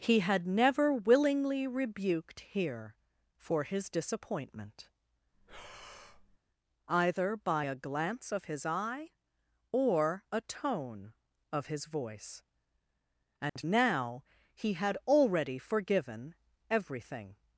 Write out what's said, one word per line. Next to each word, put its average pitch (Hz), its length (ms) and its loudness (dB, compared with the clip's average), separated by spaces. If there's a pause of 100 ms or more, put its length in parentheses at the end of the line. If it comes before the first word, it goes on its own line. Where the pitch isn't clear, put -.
He 226 200 6
had 180 260 0
never 262 440 4
willingly 277 760 4
rebuked 202 720 -2
here 120 560 -4 (420)
for 156 280 -2
his 196 220 -4
disappointment, 139 1000 -6 (2000)
either 180 480 2
by 156 280 0
a 139 120 -2
glance 151 560 -4
of 202 140 -4
his 147 200 -6
eye, 220 460 -4 (600)
or 190 580 4
a 220 120 -2
tone 123 720 -6 (360)
of 147 180 -2
his 151 180 -6
voice; 120 560 -8 (960)
and 143 240 -6
now 151 600 0 (320)
he 208 180 -2
had 196 320 -2
already 180 540 4
forgiven 165 760 -2 (340)
everything. 123 680 -4 (220)